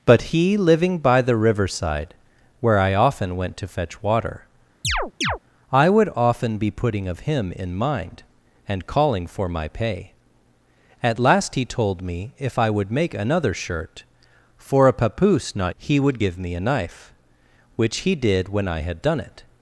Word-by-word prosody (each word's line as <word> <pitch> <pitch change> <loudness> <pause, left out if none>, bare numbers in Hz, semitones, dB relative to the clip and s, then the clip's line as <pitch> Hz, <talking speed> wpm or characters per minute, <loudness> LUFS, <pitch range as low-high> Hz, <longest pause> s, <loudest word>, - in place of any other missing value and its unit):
But 120 -2 +9
he 180 +5 +3
living 180 -1 +4
by 130 -5 +5
the 125 -1 +2
riverside, 100 -9 0 0.4
where 110 -3 +4
I 95 0 +3
often 105 -6 +2
went 90 -1 -5
to - - -8
fetch - - -8
water, - - -2 1.2
I 140 +7 +6
would 215 +2 +5
often 120 -1 +1
be 105 0 -1
putting 105 -5 -3
of 90 0 -7
him 135 - -2
in 90 -1 -8
mind, - - -4 0.4
and 95 -4 -6
calling 135 - +1
for 100 +1 -5
my 80 -2 -5
pay: 95 -1 -6 0.9
At 115 -1 +1
last 170 +11 +4
he 130 -3 0
told 100 -6 -2
me 90 +7 -9
if 130 -3 -6
I 115 -2 +3
would 105 -1 -2
make 155 +6 0
another 100 - 0
shirt, - - -7 0.5
for 135 -1 +4
a 130 - +6
papoose 180 - +1
not 90 -4 -3
he 145 -2 +1
would 135 -3 +1
give 100 -5 -2
me 90 -1 -7
a 85 - -6
knife, 80 - -3 0.6
which 115 -1 0
he 190 +1 +1
did 100 - 0
when 100 -1 -2
I 80 -3 -4
had 85 +1 -7
done - - 0
it. - - -18
110 Hz, 170 wpm, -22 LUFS, 95-135 Hz, 1.2 s, But